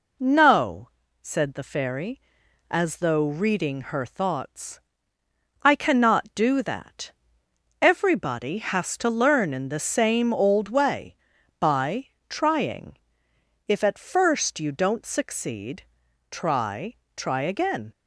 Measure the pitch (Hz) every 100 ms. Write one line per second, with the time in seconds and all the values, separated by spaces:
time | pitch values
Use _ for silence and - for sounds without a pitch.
0 | _ _ 262 294 302 190 110 85 120 _
1 | _ _ - 170 143 139 - 151 131 131
2 | 185 269 _ _ _ _ _ 165 170 -
3 | 170 156 151 151 214 214 151 135 127 147
4 | 120 - 190 147 - - - - _ _
5 | _ _ _ _ _ _ 277 294 - 254
6 | 233 202 - - 233 269 208 101 - -
7 | - _ _ _ _ _ _ _ 302 359
8 | 392 277 143 120 127 202 - 190 165 -
9 | 240 226 262 285 180 131 135 151 - -
10 | 220 233 240 226 202 202 208 254 277 117
11 | 69 _ _ _ _ _ 160 139 135 220
12 | - _ _ - 302 320 156 65 - -
13 | _ _ _ _ _ _ - 208 208 -
14 | - 359 359 294 - - 151 139 185 226
15 | - - - - 156 110 104 - _ _
16 | _ _ _ - 170 135 107 101 196 -
17 | _ - - 131 147 196 381 330 110 _